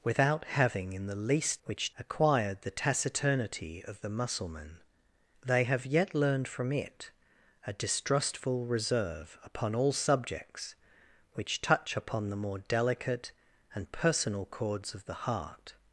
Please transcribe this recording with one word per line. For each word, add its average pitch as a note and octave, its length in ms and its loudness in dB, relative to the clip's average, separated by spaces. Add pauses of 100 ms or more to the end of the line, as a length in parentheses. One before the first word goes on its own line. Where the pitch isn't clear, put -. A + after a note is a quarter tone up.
Without C#3+ 420 2
having G2+ 480 0
in F#2+ 120 -6
the G2+ 100 -4
least A#2+ 480 0
which - 360 -4
acquired A#2 600 2
the G2 100 -4
taciturnity B2 1120 0
of G2+ 160 -12
the G#2+ 80 -6
Mussulman, E2+ 680 -4 (680)
they B2+ 180 4
have B2 220 0
yet D#3+ 300 2
learned C#3 320 2
from B2+ 260 -2
it - 380 -6 (560)
a G2+ 60 -4
distrustful B2+ 920 0
reserve A2 800 0
upon A2 320 -2
all C3+ 180 4
subjects - 840 -2 (580)
which - 280 -4
touch - 340 2
upon G#2+ 340 -2
the G2+ 60 -2
more G2+ 240 -4
delicate B2 720 0 (440)
and - 180 -8
personal G#2 540 0
chords G#2 480 -4
of G2 120 -12
the F#2 80 -6
heart. - 600 -4 (180)